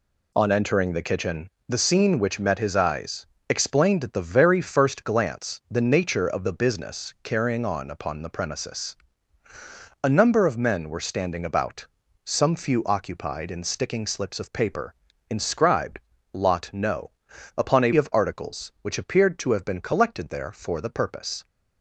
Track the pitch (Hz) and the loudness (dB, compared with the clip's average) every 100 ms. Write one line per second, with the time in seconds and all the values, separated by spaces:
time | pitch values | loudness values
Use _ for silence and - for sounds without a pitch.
0 | _ _ _ 117 104 101 104 101 92 85 | _ _ _ 2 4 4 4 2 2 -2
1 | - 92 92 82 95 _ - 120 - 180 | -2 -2 -2 -6 -10 _ -6 -2 2 4
2 | 202 151 98 - 98 95 104 95 87 69 | 4 4 0 0 0 2 2 2 2 0
3 | - - _ _ _ - - 135 185 190 | -8 -14 _ _ _ -2 2 4 4 2
4 | 120 104 85 107 170 185 - - 135 - | 0 -4 2 6 6 4 2 2 2 0
5 | - 110 95 65 - - _ 117 120 147 | 0 0 0 -4 -12 -12 _ 0 4 2
6 | 180 - 90 95 95 82 123 101 58 - | 2 0 0 0 -4 0 0 0 -8 -12
7 | - _ - 113 120 117 113 80 67 73 | -14 _ -4 -2 0 -2 -2 -4 -6 -8
8 | - 76 82 - 87 71 - - - - | -6 -6 -8 -6 -6 -6 -10 -10 -12 -14
9 | _ _ _ _ _ - - - - _ | _ _ _ _ _ -20 -20 -20 -20 _
10 | 139 147 233 220 180 117 120 95 78 82 | 2 6 6 6 2 2 0 0 -4 -6
11 | - 104 90 85 85 80 64 - - _ | -6 -4 -4 -4 0 0 -2 -8 -20 _
12 | _ _ - - 147 165 - 120 104 101 | _ _ -8 0 0 0 0 0 0 -2
13 | - 87 80 71 82 87 87 - 127 117 | -2 -8 -8 -6 -8 -8 -8 -4 -4 -4
14 | 107 - 98 - 98 - 110 78 60 _ | -6 -6 -6 -6 -8 -2 -2 -2 -10 _
15 | _ _ _ 110 - - 165 107 69 - | _ _ _ -6 -4 2 2 2 -2 -12
16 | _ _ _ 98 95 87 - 98 104 80 | _ _ _ 0 2 2 -4 -4 -2 -4
17 | - _ _ - - - - 131 120 151 | -8 _ _ -20 -10 -4 2 4 6 4
18 | 135 113 90 - - - - _ 104 - | 4 2 2 -2 -10 -10 -14 _ -8 -8
19 | - 185 196 - 135 104 95 92 - 165 | 0 2 2 0 -2 0 0 -6 -2 0
20 | 226 - 76 73 69 - - 82 90 - | 0 0 -8 -6 -8 -10 -6 -4 -4 -2
21 | 107 - - - _ _ _ _ | -4 -4 -12 -12 _ _ _ _